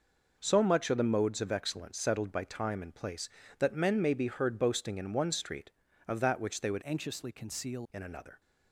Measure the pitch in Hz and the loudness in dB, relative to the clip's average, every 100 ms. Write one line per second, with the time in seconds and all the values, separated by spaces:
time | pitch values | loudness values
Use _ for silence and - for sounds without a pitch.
0 | _ _ _ _ - 196 214 165 - 123 | _ _ _ _ 4 6 6 4 4 2
1 | 117 110 107 107 101 101 - 90 85 - | 4 6 4 0 -2 -2 -2 -8 -10 -4
2 | - 110 101 92 95 - 110 101 87 - | 0 0 0 -2 -4 -2 -2 -2 -6 -8
3 | 104 85 - - - - 143 151 180 214 | -8 -6 -12 -12 -20 0 0 2 2 4
4 | 160 135 123 - 131 113 123 120 - 98 | 2 2 0 0 -2 2 2 2 -4 -4
5 | 95 113 170 160 - 69 - _ _ _ | -2 -2 0 -2 -6 -10 -12 _ _ _
6 | - 113 127 - 107 - 107 101 139 151 | -8 0 0 2 -4 -2 -2 -2 -4 -4
7 | 147 - 123 - 110 - 131 123 117 101 | -4 -8 -10 -10 -10 -8 -6 -8 -10 -10
8 | 90 80 - - _ _ _ | -10 -12 -14 -20 _ _ _